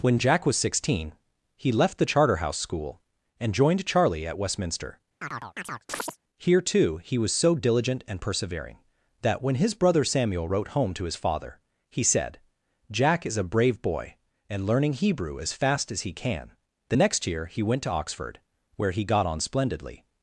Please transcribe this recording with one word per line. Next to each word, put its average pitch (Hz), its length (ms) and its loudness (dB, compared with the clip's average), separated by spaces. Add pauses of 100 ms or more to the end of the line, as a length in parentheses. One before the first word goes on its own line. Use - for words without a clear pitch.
WHEN 123 160 4
Jack 135 300 4
was 127 100 2
sixteen 87 560 -2 (420)
he - 160 0
left 135 280 2
the 160 80 4
Charterhouse 87 500 2
School, 76 460 -6 (360)
and 110 140 -2
joined 160 320 4
Charlie 95 400 2
at 82 140 -4
Westminster. 87 600 -4 (1400)
Here 180 220 4
too 123 440 2
he 123 140 -2
was 107 140 2
so 170 220 2
diligent 120 540 0
and 98 120 -6
persevering, 85 580 -6 (420)
that 110 200 -2
when 135 140 0
his 196 200 0
brother 165 280 4
Samuel 98 460 0
wrote 95 240 -2
home 95 240 0
to 92 100 -6
his 82 120 -6
father, - 440 -4 (300)
he 135 120 -4
said: 78 380 0 (500)
"Jack 143 360 0
is 113 100 -6
a 92 160 -2
brave 117 300 2
boy, 76 320 -4 (340)
and 98 180 -4
learning 139 280 2
Hebrew 120 440 -2
as - 140 -6
fast 139 400 -2
as 98 100 -6
he 87 120 -8
can." 78 380 -6 (360)
The 117 80 0
next 180 340 2
year 82 200 -4
he 110 160 -4
went 120 220 0
to 117 60 -4
Oxford, 78 480 -6 (380)
where 101 140 2
he 101 120 -2
got 104 220 2
on 80 160 -2
splendidly. 82 640 -4 (180)